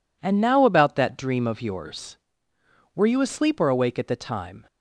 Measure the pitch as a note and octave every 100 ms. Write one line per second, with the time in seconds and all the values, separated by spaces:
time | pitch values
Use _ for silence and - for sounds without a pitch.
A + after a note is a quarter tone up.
0 | _ _ F#3 G3+ A3+ C4+ C4 F3 D3 -
1 | B2 - C3 B2+ A#2+ A2 A#2+ F#2 D#2 -
2 | - - _ _ _ _ _ _ _ -
3 | G#3+ C4 C4+ - D#4 D4+ D#3 B2+ B2 B2+
4 | A#2+ B2 - A2 F2+ F#2+ _ _